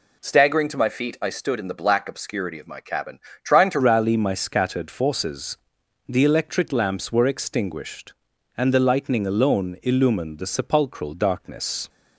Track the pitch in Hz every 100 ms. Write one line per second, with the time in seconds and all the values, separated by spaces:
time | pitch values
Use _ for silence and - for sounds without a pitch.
0 | _ _ - 147 143 156 151 139 110 -
1 | 120 - 101 - - 120 92 90 92 98
2 | - - - 101 90 80 69 67 - 78
3 | 71 67 - - - 151 190 147 127 113
4 | 113 113 101 95 - 107 92 87 80 -
5 | 135 - 82 71 - - _ _ _ _
6 | - 127 147 156 156 - 170 127 101 95
7 | - 117 127 135 - 127 98 71 67 -
8 | - _ _ _ _ - 127 131 127 135
9 | - 120 98 101 139 113 92 90 127 131
10 | 131 104 80 78 92 - - 151 135 -
11 | 78 85 101 90 - 57 - - - _
12 | _